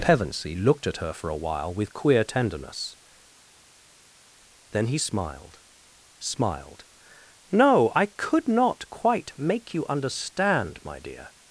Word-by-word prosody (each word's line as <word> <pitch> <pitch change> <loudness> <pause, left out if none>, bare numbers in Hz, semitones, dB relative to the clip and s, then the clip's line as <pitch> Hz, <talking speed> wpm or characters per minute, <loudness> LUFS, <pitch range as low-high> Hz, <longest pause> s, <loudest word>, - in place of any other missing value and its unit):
Pevensey 75 - +2
looked 90 - +2
at - - -2
her - - -6
for - - -8
a 75 - -4
while 80 +1 -4
with 105 +3 -4
queer 140 -7 +4
tenderness. 115 -2 -4 1.8
Then 105 +1 0
he 140 +5 -1
smiled 95 - -4 0.6
smiled. - - -4 0.7
"No, 260 +4 +7
I 195 +3 +5
could 310 +8 -1
not 240 +1 +2
quite 230 -3 0
make 190 - -2
you 160 -3 -3
understand, 145 +8 -1
my - - -12
dear. - - -14
140 Hz, 125 wpm, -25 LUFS, -, 1.8 s, No